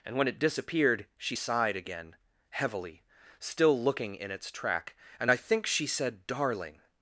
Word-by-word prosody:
And 115 +4 -6
when 140 0 +4
it 125 - -2
disappeared, 150 -7 +2
she - - -3
sighed 115 -3 +1
again 85 -3 -9 0.3
heavily, - - -4 0.4
still 155 -5 +4
looking 120 -6 -1
in 100 0 -8
its 95 - -8
track; - - -3 0.2
and 120 +1 +6
I 125 - +8
think 220 - 0
she 150 - +2
said 120 -10 -2
'Darling!' - - -3
120 Hz, 160 wpm, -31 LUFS, 100-140 Hz, 0.4 s, I